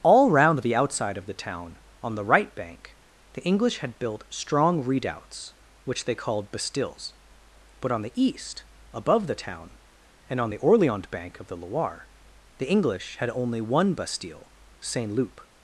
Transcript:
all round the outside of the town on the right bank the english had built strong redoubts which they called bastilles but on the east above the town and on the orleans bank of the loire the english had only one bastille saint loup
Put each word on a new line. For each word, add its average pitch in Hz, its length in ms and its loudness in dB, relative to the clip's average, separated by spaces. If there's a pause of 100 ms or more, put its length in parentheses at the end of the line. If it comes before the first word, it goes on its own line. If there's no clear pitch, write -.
all 233 280 8
round 147 320 6
the 117 120 0
outside 117 400 0
of 92 120 -10
the 101 60 -8
town 85 440 -10 (240)
on 117 140 -6
the 104 100 -4
right 139 300 4
bank - 420 -14 (360)
the - 100 -12
english 202 360 2
had 123 200 -8
built 110 320 -6
strong 156 520 2
redoubts 120 720 -4 (320)
which - 200 -4
they 120 100 -2
called 107 360 -6
bastilles - 640 -6 (680)
but 127 100 -4
on 113 100 -2
the 107 140 -8
east - 480 -2 (300)
above 180 340 2
the 120 80 -2
town 85 360 -12 (580)
and 127 100 -2
on 117 120 0
the 104 80 -6
orleans 143 500 4
bank 87 320 -10
of 98 80 -14
the 90 100 -10
loire 90 520 -6 (480)
the 131 120 -4
english 151 520 0
had 120 100 -2
only 117 300 -2
one 147 340 2
bastille - 560 -8 (300)
saint 110 320 -4
loup - 340 -2 (160)